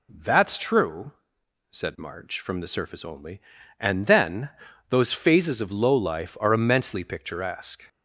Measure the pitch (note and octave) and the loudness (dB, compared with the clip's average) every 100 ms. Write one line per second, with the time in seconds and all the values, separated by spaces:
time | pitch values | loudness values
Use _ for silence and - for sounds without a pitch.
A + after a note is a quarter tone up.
0 | _ - F#2 D3 G3 - - A3 G#2 D#2+ | _ -10 2 2 2 -2 0 2 0 -6
1 | C3+ _ _ _ _ _ _ - E2 D2+ | -14 _ _ _ _ _ _ -8 -6 -8
2 | D#2 - - - - F#2 E2 - D#2+ - | -14 -14 -12 -10 -6 -6 -4 -6 -6 -10
3 | E2+ C#2+ D2+ F#2+ _ - - _ G#2 F#2+ | -12 -12 -14 -16 _ -20 -20 _ -2 0
4 | G2+ G#3 F2 F#2+ C#3+ _ - _ _ B2+ | 4 4 4 -4 -10 _ -20 _ _ 2
5 | A#2+ - E3 E3 E3 A#2 G2 G2+ A#2+ C3+ | 2 2 4 4 2 -4 -4 0 2 4
6 | F#2 D#2+ F2 - G#2+ A2+ A2+ C3 - G2 | 2 -4 -8 0 2 4 4 2 0 -6
7 | F2 E2+ - F2 F#2 - - - - _ | -8 -10 -8 -6 -6 -8 -12 -14 -18 _